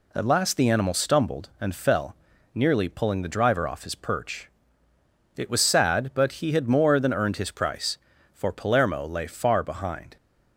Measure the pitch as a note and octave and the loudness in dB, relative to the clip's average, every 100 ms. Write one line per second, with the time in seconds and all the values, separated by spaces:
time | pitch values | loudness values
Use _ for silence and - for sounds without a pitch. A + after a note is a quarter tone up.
0 | _ G2 G#2+ E3 F#3 - B2 A2+ F#2+ F2 | _ -4 2 2 0 2 4 4 2 -2
1 | - D3 F#2+ C2+ - _ G2+ F2+ - F2+ | 2 2 2 -4 -12 _ -6 -2 2 2
2 | C#2 - _ _ _ A2 D3 B2 F2+ - | -2 -16 _ _ _ 0 2 2 0 -2
3 | A2 F#2+ F2+ G2+ A#2+ F#2 D2+ - - - | -2 -2 -4 0 2 2 -2 -6 -12 -10
4 | - F2 - - - _ _ _ _ _ | -6 -6 -6 -14 -14 _ _ _ _ _
5 | _ _ _ - B2+ A#2 - E3+ F#2 F2+ | _ _ _ -12 -4 0 2 4 4 0
6 | C3 - C3+ - D#3+ D#3 A#2+ C3+ D#3 C#3+ | -2 0 -2 0 -2 -2 2 4 4 4
7 | C3 F#2+ G#2+ G2 F#2+ - D#2 - - - | 2 0 -2 -2 -6 -4 -4 -4 -8 -8
8 | _ _ _ _ G2 - G#2 B2 B2 D2 | _ _ _ _ -6 -4 0 2 2 -2
9 | D2+ E2+ E2 - A#2+ G#2+ - D2+ F#2 E2 | -6 -6 -8 -2 2 2 0 -6 -8 -8
10 | - - _ _ _ | -14 -20 _ _ _